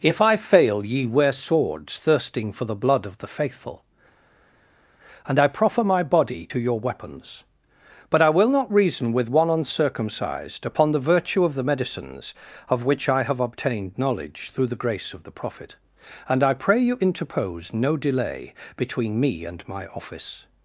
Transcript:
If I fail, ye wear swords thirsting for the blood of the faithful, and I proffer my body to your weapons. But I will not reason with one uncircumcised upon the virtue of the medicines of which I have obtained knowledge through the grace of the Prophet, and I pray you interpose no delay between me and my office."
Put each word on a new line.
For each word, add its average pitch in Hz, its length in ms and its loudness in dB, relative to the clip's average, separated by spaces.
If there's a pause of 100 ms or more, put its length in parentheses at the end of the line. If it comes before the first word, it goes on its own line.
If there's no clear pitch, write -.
If 160 180 2
I 220 160 6
fail, 117 480 6
ye 123 220 -2
wear 135 260 4
swords 95 680 -2
thirsting 120 560 0
for - 100 -6
the 107 140 -4
blood 127 280 2
of 95 120 -12
the - 100 -12
faithful, - 560 -8 (1400)
and 135 100 4
I 143 80 6
proffer 220 380 0
my 190 180 2
body 160 460 0
to 127 140 -4
your 117 200 -2
weapons. - 640 -10 (640)
But 156 120 4
I 156 80 6
will 185 180 4
not 269 240 0
reason 175 400 2
with 117 160 0
one 160 220 2
uncircumcised 110 1120 -4
upon 151 280 2
the 135 140 -2
virtue 175 380 2
of 147 120 0
the 131 140 -2
medicines 71 640 -6 (360)
of 120 160 0
which 143 240 0
I 131 140 2
have 127 180 -2
obtained 113 560 -4
knowledge 98 540 -4
through 131 160 0
the 117 140 -6
grace 110 300 -4
of - 120 -16
the - 80 -18
Prophet, - 440 -12 (500)
and 131 160 2
I 135 120 4
pray 202 260 2
you 247 200 0
interpose 117 720 -2
no 131 220 0
delay 123 580 -4 (220)
between 117 440 -2
me 101 240 0
and 87 240 -10
my 95 200 -10
office." - 580 -12 (200)